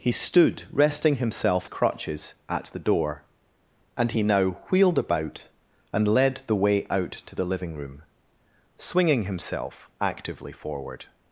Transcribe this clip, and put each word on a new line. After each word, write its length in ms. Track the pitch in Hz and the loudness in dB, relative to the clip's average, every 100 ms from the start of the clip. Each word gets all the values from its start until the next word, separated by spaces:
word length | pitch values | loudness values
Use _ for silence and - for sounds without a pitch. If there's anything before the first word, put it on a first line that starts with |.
He 100 | 123 | 0
stood 520 | 113 - 180 147 - - | 2 4 4 4 0 -6
resting 460 | - 151 147 156 135 | 2 2 4 2 2
himself 520 | 117 - 104 92 - | 0 2 2 0 -2
crutches 720 | - 120 - - 78 - - - | -2 -2 0 -6 -4 -4 -6 -8
at 220 | 87 - | -6 -6
the 100 | 90 | -6
door, 460 | 92 92 76 76 _ _ _ _ _ _ _ - | 0 0 0 -6 _ _ _ _ _ _ _ -4
and 140 | 117 | -2
he 100 | 117 | 0
now 300 | 104 101 95 90 - | 2 4 2 -2 -2
wheeled 280 | 185 190 147 | 2 4 2
about, 520 | - 82 78 - - _ _ _ _ | 0 -2 -2 -10 -20 _ _ _ _
and 160 | 110 104 | 0 2
led 320 | 113 135 127 - | 4 2 -2 -2
the 100 | 104 | 2
way 300 | 104 101 - | 4 2 0
out 220 | 98 85 | -2 -2
to 240 | - - - | -8 -10 -6
the 80 | |
living 320 | 90 92 87 78 | -4 -4 -6 -8
room, 280 | 69 69 - _ _ _ _ _ _ - | -10 -12 -20 _ _ _ _ _ _ -10
swinging 460 | - 180 175 131 | -2 0 2 2
himself 680 | 98 90 - 78 64 - - _ | 0 -2 -2 -4 -6 -12 -20 _
actively 540 | 98 - - 82 71 | -4 -2 -10 -10 -12
forward. 540 | - 78 73 67 65 - _ _ | -10 -8 -8 -10 -12 -16 _ _